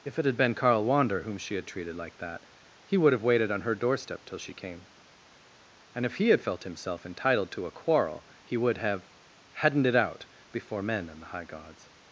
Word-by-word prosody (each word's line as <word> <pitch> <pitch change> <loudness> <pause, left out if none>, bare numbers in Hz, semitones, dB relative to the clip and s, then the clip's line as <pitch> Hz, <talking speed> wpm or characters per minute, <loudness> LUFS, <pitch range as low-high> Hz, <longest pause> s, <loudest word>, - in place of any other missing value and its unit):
If 140 - -10
it 160 - 0
had 135 -3 +2
been 125 -4 +4
Karl 120 -4 +4
Wander 130 -4 +3
whom 110 -2 -7
she 95 +2 -6
had 90 - -5
treated 85 -3 -8
like 85 -1 -10
that - - -9 0.4
he 195 - +1
would 150 -6 +7
have 120 -4 -1
waited 120 -3 +4
on 100 -1 -1
her 115 +1 -1
doorstep 120 +5 -2
till - - -10
she - - -10
came, 90 -1 -12 1.1
and 125 0 -2
if 125 - -3
he 210 +4 +2
had - - +7
felt 90 - -5
himself 90 0 -8
entitled 90 0 +1
to - - -6
a - - -8
quarrel, - - 0 0.2
he 125 - -4
would 120 -1 +1
have 100 -4 -3 0.4
"hadn't 145 -3 +3
it 125 0 +4
out" 110 -6 +2 0.3
before 105 -2 -6
men 100 -5 -3
and 80 0 -17
the 80 - -16
high 90 0 -9
gods. 80 0 -17
110 Hz, 220 wpm, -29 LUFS, 90-125 Hz, 1.1 s, would